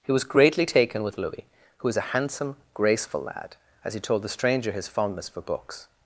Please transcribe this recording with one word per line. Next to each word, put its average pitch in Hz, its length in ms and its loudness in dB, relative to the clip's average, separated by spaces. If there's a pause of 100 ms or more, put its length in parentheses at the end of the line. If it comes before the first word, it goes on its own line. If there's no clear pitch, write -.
He - 80 -2
was 131 120 2
greatly 156 420 6
taken 117 380 2
with 101 140 -4
Louis, - 280 -6 (320)
who - 100 -4
was 110 100 0
a 104 40 0
handsome, 139 540 -4 (180)
graceful 107 480 0
lad, - 340 -12 (300)
as 101 80 -4
he 107 60 -6
told 104 220 0
the 107 80 -8
stranger 123 420 0
his 98 160 -6
fondness 101 420 -4
for - 120 -12
books. - 460 -8 (180)